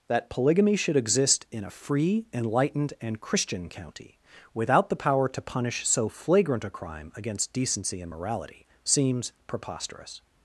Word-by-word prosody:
That 120 0 -1
polygamy 165 +11 +4
should 170 -6 +1
exist 130 +2 +5
in 115 -3 -8
a 95 - -11
free, 165 - -1
enlightened, 130 +5 0
and 110 -1 -7
Christian 90 - -2
county, - - -16 0.3
without 115 - +3
the - - 0
power 135 -3 +2
to 130 - -9
punish 120 -3 -4
so 115 -4 +4
flagrant 155 - +2
a 105 - -7
crime 80 -4 -13
against 110 -1 -3
decency 105 -7 -1
and 85 -1 -11
morality, 85 +1 -8 0.2
seems 130 -5 +2 0.2
preposterous. - - -9
125 Hz, 150 wpm, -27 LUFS, 110-145 Hz, 0.3 s, exist